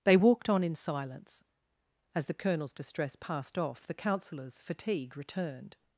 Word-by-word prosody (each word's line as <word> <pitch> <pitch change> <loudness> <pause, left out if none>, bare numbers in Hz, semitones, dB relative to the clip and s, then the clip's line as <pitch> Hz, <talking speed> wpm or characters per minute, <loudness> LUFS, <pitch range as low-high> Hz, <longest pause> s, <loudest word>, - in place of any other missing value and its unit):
They 190 -1 +11
walked 225 +4 +8
on 195 -3 +6
in 165 -2 0
silence. 140 -4 -5 0.7
As 160 -5 0
the - - -1
Colonel's 160 - -1
distress 145 -2 -4
passed 145 +3 -5
off 160 -4 -3
the 170 - -5
Councillor's 160 - -3
fatigue 170 - -3
returned. 145 -1 -6
165 Hz, 150 wpm, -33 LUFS, 140-190 Hz, 0.7 s, They